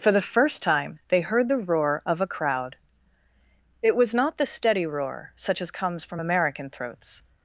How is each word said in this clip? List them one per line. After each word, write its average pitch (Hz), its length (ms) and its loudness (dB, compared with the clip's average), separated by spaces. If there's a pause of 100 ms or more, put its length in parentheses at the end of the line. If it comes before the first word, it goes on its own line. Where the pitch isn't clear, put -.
For 214 100 4
the 196 120 4
first - 400 2
time 151 360 0 (100)
they 185 120 4
heard 233 300 0
the 269 80 2
roar 160 480 0
of 165 160 0
a 190 40 0
crowd. 131 520 -4 (1040)
It 226 160 4
was 233 160 4
not 262 240 2
the 285 80 2
steady 202 400 0
roar 139 500 -6
such - 240 -2
as 170 120 -2
comes 175 340 -4
from 170 160 -8
American 165 500 -2
throats. - 540 -10 (220)